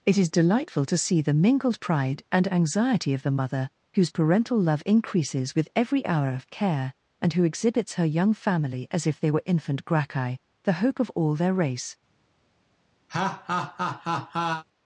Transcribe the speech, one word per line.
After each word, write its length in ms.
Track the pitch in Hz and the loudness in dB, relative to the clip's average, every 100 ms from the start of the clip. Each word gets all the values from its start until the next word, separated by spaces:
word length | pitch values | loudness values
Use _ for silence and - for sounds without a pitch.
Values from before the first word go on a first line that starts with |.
It 140 | - 196 | 2 2
is 140 | 170 | 2
delightful 540 | 175 165 226 - 151 | 4 4 2 0 -4
to 120 | 139 175 | -2 -2
see 240 | - 170 | 0 0
the 120 | 151 | 2
mingled 500 | 147 196 269 262 220 | 4 4 4 0 -4
pride 420 | - 151 131 143 _ | -2 0 0 -4 _
and 220 | 185 185 | 0 2
anxiety 640 | 180 160 202 254 226 143 | 2 0 0 0 0 0
of 100 | 135 | -2
the 80 | 143 | 0
mother, 360 | 135 131 135 131 _ _ - | -2 -2 -4 -6 _ _ 0
whose 160 | 175 | 0
parental 440 | - 156 190 226 233 | 2 2 2 2 0
love 280 | 170 151 - | 2 0 2
increases 720 | 220 - 180 143 139 131 160 | 2 2 -2 0 -4 -2 -2
with 140 | 156 | -2
every 320 | - 233 277 - | -2 0 -2 0
hour 240 | 165 139 | 0 0
of 220 | 131 - | -4 -10
care, 420 | - 202 147 131 - _ _ | -4 -2 -2 -4 -10 _ _
and 140 | 175 | -2
who 100 | 165 | 2
exhibits 520 | 170 - 233 233 202 - | 0 0 -2 0 -4 -2
her 100 | 165 | 0
young 260 | 156 196 | 2 2
family 540 | 214 220 175 143 127 127 | 0 0 0 -2 -4 -4
as 160 | 175 160 | -2 -2
if 120 | 147 | 0
they 120 | 156 | 0
were 120 | 151 - | 0 0
infant 400 | 170 - 139 - | -2 0 -6 0
Gracchi, 520 | 160 143 139 127 127 _ _ | -2 0 -4 -4 -6 _ _
the 200 | - 165 | -4 0
hope 160 | 247 269 | -2 0
of 100 | 240 | -4
all 220 | - 156 | 0 0
their 200 | 151 180 | 0 0
race. 420 | 190 151 127 - - _ _ _ _ _ _ _ _ _ _ _ - 190 - - 175 143 - 180 131 170 160 123 165 170 160 - _ | 0 -2 -4 -10 -18 _ _ _ _ _ _ _ _ _ _ _ -4 -4 -6 -6 -6 -6 -6 -6 -6 -6 -6 -6 -6 -4 -6 -10 _